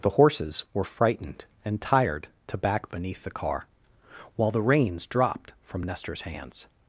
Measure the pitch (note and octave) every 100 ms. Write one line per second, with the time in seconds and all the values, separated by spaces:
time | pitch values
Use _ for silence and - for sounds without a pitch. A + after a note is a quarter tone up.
0 | G2+ - D3 - D#2+ - - G2+ F#2 -
1 | A#2 - D2 - - _ G#2+ G#2 - C3+
2 | A2+ D2+ - _ - G2 G2+ G#2 - F2
3 | F#2 F#2 - - D2+ C#2 - _ _ _
4 | _ - - - A2 A2 A2 D3+ A2+ E2+
5 | - B2 B2+ - - _ - F#2 F2 F#2
6 | - D#2 F2+ D2+ C2 - - _